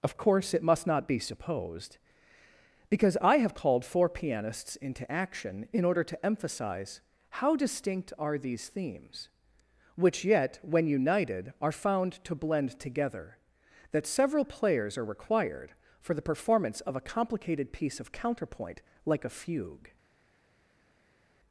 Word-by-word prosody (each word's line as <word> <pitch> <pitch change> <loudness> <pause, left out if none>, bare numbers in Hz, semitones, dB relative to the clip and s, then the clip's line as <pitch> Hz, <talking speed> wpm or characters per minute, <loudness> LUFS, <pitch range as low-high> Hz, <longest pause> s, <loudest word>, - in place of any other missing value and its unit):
Of - - -1
course, 195 -2 +4
it 165 -1 +2
must 165 +1 +4
not 150 -4 +2
be 130 -5 +1
supposed, - - -6 0.9
because 210 -2 +5
I 290 - +8
have 225 -8 +3
called 125 0 +2
four 175 -1 +4
pianists 110 - -5
into 130 -2 -8
action 165 - -4
in 225 - +3
order 175 -1 +3
to 170 +1 -8
emphasize 210 +1 -3 0.3
how 280 +4 +3
distinct 200 - -2
are 150 -1 -1
these 125 -4 -6
themes, 185 -6 -9 0.7
which 180 +1 +4
yet, 195 -9 +4
when 165 +1 +3
united, 140 - +1
are 150 +2 +1
found 185 +1 0
to 170 - -4
blend 150 -4 -1
together, 140 -3 -4 0.5
that 155 0 0
several 275 - +4
players 105 - 0
are 120 - -3
required 225 - -2 0.3
for 175 - -2
the 155 - -4
performance 160 - +1
of 140 - -5
a 130 - -3
complicated 195 - -2
piece 145 -4 -4
of - - -13
counterpoint 235 0 -5 0.2
like - - +1
a - - -3
fugue. - - -8
165 Hz, 140 wpm, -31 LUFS, 140-200 Hz, 0.9 s, I